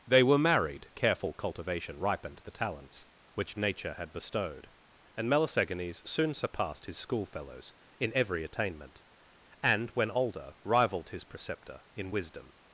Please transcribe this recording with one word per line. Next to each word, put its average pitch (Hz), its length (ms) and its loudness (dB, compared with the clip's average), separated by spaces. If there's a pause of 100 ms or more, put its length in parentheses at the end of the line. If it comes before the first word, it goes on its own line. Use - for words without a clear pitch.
They 127 160 8
were 139 160 8
married; 113 560 2
careful 95 380 2
cultivation 85 640 -4
ripened 90 460 -2
the 104 60 -10
talents 73 540 -8 (300)
which - 220 -4
nature 98 380 -2
had 85 180 -8
bestowed, 85 580 -4 (460)
and 113 120 -2
Melesigenes 92 800 0
soon 156 260 2
surpassed - 520 -4
his 87 100 -8
schoolfellows 73 760 -6 (260)
in 117 140 -2
every 98 320 2
attainment, 80 580 -6 (600)
and, 117 280 2
when 110 200 0
older, 98 520 -2
rivalled 104 460 4
his 90 160 -8
preceptor - 560 -10 (140)
in 95 180 -6
wisdom. 78 440 -4 (180)